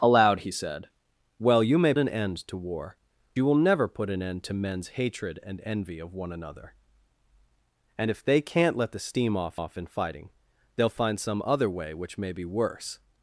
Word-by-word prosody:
Aloud 110 -4 +8
he - - -7
said - - -6 0.5
"Well, 115 0 +6
you 135 +8 +5
may 165 -4 +6
an 140 -2 +4
end 105 -7 -3
to - - -8
war, 90 -1 -8 0.4
you 130 +1 +3
will 145 +1 +6
never 185 +6 +5
put 105 -3 -5
an 95 -1 -2
end 90 0 -6
to 100 - -6
men's 95 -2 -4
hatred 125 -3 -4
and 95 -2 -10
envy 100 -6 -5
of 85 +2 -12
one 90 -2 -7
another, 80 -4 -13 1.2
and 110 +1 0
if 110 - -4
they 140 +3 +5
can't 170 0 +3
'let 115 -2 -1
the 105 - -9
steam 115 -1 0
off 85 -2 -5
off' 85 +1 -8
in 90 -2 -8
fighting, - - -6 0.4
they'll 115 -1 +4
find 110 -4 -1
some 105 +1 -2
other 135 -4 +2
way 80 -4 -7
which 90 +4 -10
may 95 -2 -4
be 90 0 -8
worse. 105 +7 -3
105 Hz, 200 wpm, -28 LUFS, 90-120 Hz, 1.2 s, Aloud